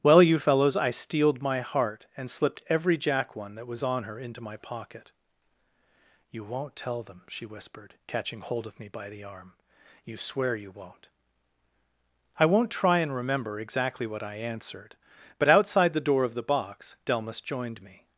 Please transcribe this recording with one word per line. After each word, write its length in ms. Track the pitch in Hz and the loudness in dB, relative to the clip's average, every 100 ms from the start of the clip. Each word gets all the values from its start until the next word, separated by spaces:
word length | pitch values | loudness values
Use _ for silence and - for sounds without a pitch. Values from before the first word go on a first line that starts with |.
"Well, 200 | 151 165 | 10 10
you 160 | 170 160 | 10 6
fellows, 400 | - 135 139 135 | 4 4 4 2
I 140 | 131 | -2
steeled 520 | - - 156 151 127 | -4 -4 2 2 2
my 180 | 139 131 | -2 -4
heart, 460 | 123 143 113 107 - - | -2 0 0 -2 -16 -10
and 140 | 127 | -8
slipped 320 | - 147 - - | 0 -2 -2 -2
every 280 | 165 170 165 | 0 2 0
Jack 380 | 151 135 131 | 2 0 -2
one 220 | 110 101 107 | -8 -10 -12
that 100 | 123 | -10
was 160 | 120 | -4
on 220 | 131 127 | -2 -2
her 120 | 107 110 | -4 -10
into 240 | 123 113 | -12 -12
my 140 | 113 | -12
pocket. 560 | 107 - 117 107 107 - _ _ _ _ _ _ _ _ _ _ _ _ | -12 -10 -12 -12 -18 -20 _ _ _ _ _ _ _ _ _ _ _ _
"'You 140 | 113 | -12
won't 320 | 104 127 143 - | -8 -8 -8 -8
tell 260 | - 120 | -6 -6
them,' 220 | 107 90 - | -8 -18 -16
she 180 | - | -14
whispered, 500 | 110 104 - - 104 _ - | -12 -12 -14 -16 -20 _ -8
catching 340 | 117 - 113 | -6 -6 -12
hold 260 | - 120 110 | -6 -6 -6
of 120 | - | -14
me 80 | 104 | -16
by 220 | 107 104 | -12 -12
the 160 | 104 | -14
arm, 300 | 101 95 92 _ _ _ _ _ | -14 -16 -20 _ _ _ _ _
'you 120 | - 110 | -14 -8
swear 380 | - 135 131 | -6 -2 -2
you 160 | 110 101 | -2 -6
won't.' 380 | 98 90 - - _ _ _ _ _ _ _ _ _ _ _ _ - | -14 -16 -18 -20 _ _ _ _ _ _ _ _ _ _ _ _ 2
I 60 | 160 | 4
won't 240 | 202 233 | 4 2
try 280 | - 185 175 | 0 2 2
and 140 | 156 | 0
remember 460 | 131 123 135 107 104 | -4 -2 -2 -4 -8
exactly 480 | 110 135 127 - 113 | -4 -2 -2 -4 -6
what 160 | 107 | -6
I 140 | 107 104 | -10 -8
answered 580 | 117 113 - 95 104 - _ - - _ | -8 -8 -10 -14 -18 -20 _ -20 -20 _
but 100 | 143 | 6
outside 440 | 175 202 196 175 | 6 6 4 4
the 140 | 151 139 | 2 2
door 160 | 135 | 2
of 120 | 127 | 2
the 80 | 117 | -2
box 520 | 117 143 98 101 - - | 0 0 -2 -12 -16 -8
Delmas 360 | - 117 110 110 | -2 -2 -2 -10
joined 420 | - 131 120 107 | -8 -6 -6 -10
me. 220 | 95 95 _ | -18 -20 _